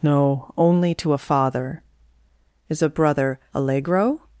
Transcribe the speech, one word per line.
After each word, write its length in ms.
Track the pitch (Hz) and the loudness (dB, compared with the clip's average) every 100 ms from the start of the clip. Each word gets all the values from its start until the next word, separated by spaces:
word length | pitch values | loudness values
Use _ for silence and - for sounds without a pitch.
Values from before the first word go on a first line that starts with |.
No, 480 | 151 143 143 135 - - | 2 2 2 0 -6 0
only 380 | 170 175 175 | 2 4 2
to 180 | 165 156 | -2 -2
a 40 | 139 | -2
father. 640 | - 143 135 123 131 156 _ _ _ _ _ _ _ _ _ | 0 0 0 -2 -6 -10 _ _ _ _ _ _ _ _ _
Is 120 | 156 | -2
a 80 | 156 | -2
brother 500 | 160 156 143 135 131 _ | 0 0 0 -2 -4 _
allegro? 680 | - 135 135 143 185 226 302 _ _ | -4 -2 -2 0 0 0 -2 _ _